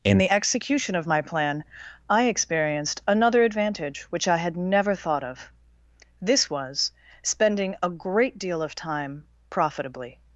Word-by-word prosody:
In 100 -1 +6
the 95 - +4
execution 225 +2 +1
of 165 -1 -2
my 155 -1 +2
plan, 150 -1 -2 0.4
I 220 +4 +4
experienced 155 -9 0
another 235 +4 +5
advantage 210 -10 -1
which 170 -1 -2
I 170 -1 +4
had 170 0 -3
never 200 +3 +2
thought 155 -6 -2
of; 125 0 -11 0.7
this 250 - +4
was, 135 - -1 0.3
spending 200 -3 +1
a 180 - +1
great 200 +8 0
deal 180 -5 -4
of 155 -2 -5
time 150 -2 -7 0.2
profitably. 130 - -4
170 Hz, 145 wpm, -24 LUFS, 150-205 Hz, 0.7 s, In